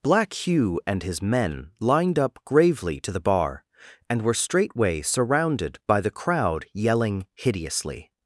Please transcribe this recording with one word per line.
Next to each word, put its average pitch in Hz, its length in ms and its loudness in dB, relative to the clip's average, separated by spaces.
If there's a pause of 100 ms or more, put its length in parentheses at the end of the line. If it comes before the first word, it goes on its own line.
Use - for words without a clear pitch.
Black 196 300 2
Hugh 120 540 0
and 98 160 -2
his 85 200 -6
men 92 500 -2 (100)
lined 151 400 2
up 131 240 -2
gravely 131 560 2
to - 120 -8
the 90 100 -4
bar 82 440 0 (460)
and 120 100 -2
were 113 140 0
straightway 113 680 0
surrounded 127 840 -2
by 104 160 2
the 104 80 0
crowd 104 640 -2
yelling 107 500 0 (100)
hideously. 80 760 -6 (140)